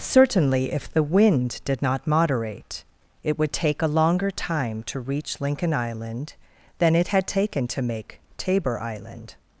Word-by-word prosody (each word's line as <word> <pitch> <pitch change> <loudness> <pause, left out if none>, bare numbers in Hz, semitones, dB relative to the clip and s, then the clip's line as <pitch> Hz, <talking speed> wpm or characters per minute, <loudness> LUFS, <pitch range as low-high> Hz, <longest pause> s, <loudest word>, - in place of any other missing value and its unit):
Certainly, 160 - +4
if 150 - -5
the 160 - +3
wind 150 - +3
did 135 -1 -2
not 135 +1 -1
moderate, 135 -9 0 0.4
it 150 - -1
would 155 -1 0
take 155 0 0
a - - +4
longer 165 +6 +2
time 135 - -3
to 135 - -5
reach 140 +4 -4
Lincoln 145 +3 -1
Island 115 +2 -5 0.5
than 165 -2 +5
it 175 +1 +2
had 190 -2 +2
taken 195 -10 0
to 130 +2 -3
make 115 -3 -6 0.2
Tabor 185 - -1
Island. 110 -1 -10
145 Hz, 155 wpm, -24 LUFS, 125-170 Hz, 0.5 s, than